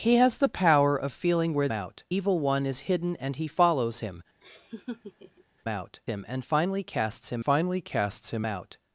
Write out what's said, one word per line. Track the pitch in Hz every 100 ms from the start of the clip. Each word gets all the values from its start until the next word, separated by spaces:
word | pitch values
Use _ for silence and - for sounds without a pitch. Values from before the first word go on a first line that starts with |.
"He | 226
has | 240 254 -
the | 277
power | - 180 147 143 143
of | 143
feeling | - 175 170 165
where | 143 143
out | 110 90 - _
Evil | 185 185 180
One | 139 135
is | 135 127 -
hidden, | 180 175 175
and | 135 135
he | 156
follows | - 175 147 117 113
him, | 107 87 - _ - - _ 214 - 226 208 _ 202 _ _ _ 113
out | 104 90 - -
him, | 101 98
and | 131
finally | - 151 180 196
casts | 190 135 110 - -
him | 120
finally | 117 143 180 185
casts | - 123 104 - -
him | 113 110
out." | 95 - - _